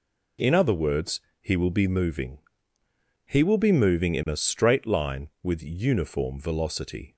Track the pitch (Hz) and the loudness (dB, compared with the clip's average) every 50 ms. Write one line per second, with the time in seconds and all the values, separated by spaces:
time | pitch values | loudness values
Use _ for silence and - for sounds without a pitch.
0 | _ _ _ _ _ _ _ - - 127 151 185 185 135 98 80 78 73 73 76 | _ _ _ _ _ _ _ -2 2 4 4 4 4 2 0 0 0 0 0 -2
1 | 90 - - - _ _ _ _ _ - 95 87 87 90 90 104 98 92 92 92 | -2 -4 -8 -10 _ _ _ _ _ -2 0 2 2 0 2 0 0 2 0 0
2 | 90 82 73 69 65 64 65 67 _ _ _ _ _ _ _ _ _ _ _ _ | 0 -2 -2 -6 -8 -8 -10 -18 _ _ _ _ _ _ _ _ _ _ _ _
3 | _ _ _ _ _ _ - 143 156 185 220 208 220 214 190 143 110 95 87 82 | _ _ _ _ _ _ 0 2 2 4 2 2 4 4 4 6 4 4 4 2
4 | 90 87 82 67 76 76 76 - - - - - 110 117 131 131 - 110 101 82 | 2 0 0 -2 -2 -4 -4 -4 -4 -6 0 2 4 4 4 2 0 -2 -2 0
5 | 76 69 67 69 73 - _ _ - 90 87 80 71 76 82 90 107 139 131 95 | 0 -2 -6 -8 -10 -14 _ _ -4 -4 -4 -4 -4 -10 -8 -4 -2 0 0 0
6 | 78 - - - 65 65 67 69 69 85 80 78 80 80 - - 67 - - 55 | -2 -4 -4 -4 -4 -4 -6 -6 -6 -4 -2 -2 -4 -4 -6 -8 -10 -10 -10 -14
7 | 73 - _ | -14 -14 _